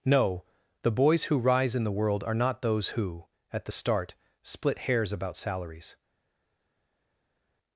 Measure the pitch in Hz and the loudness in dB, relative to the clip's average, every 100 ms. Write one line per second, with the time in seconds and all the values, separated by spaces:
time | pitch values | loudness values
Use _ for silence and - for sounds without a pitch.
0 | 131 139 104 92 - _ _ _ - 110 | 4 4 4 -2 -10 _ _ _ 0 4
1 | 143 165 - 143 120 127 131 120 110 101 | 4 4 2 2 2 2 0 0 -2 0
2 | 107 101 107 110 123 123 117 110 104 - | 0 0 0 0 0 0 0 0 0 -2
3 | 98 85 - _ _ 107 - - - 104 | -4 -6 -14 _ _ -8 -4 -2 0 -2
4 | 90 - _ _ - - 147 - - 120 | -2 -16 _ _ -8 -2 -2 -2 -2 0
5 | 101 98 92 - - 92 85 80 - - | 0 -4 -4 -4 -4 -4 -6 -8 -8 -10
6 | _ _ _ _ _ _ _ _ _ _ | _ _ _ _ _ _ _ _ _ _
7 | _ _ _ _ _ _ _ | _ _ _ _ _ _ _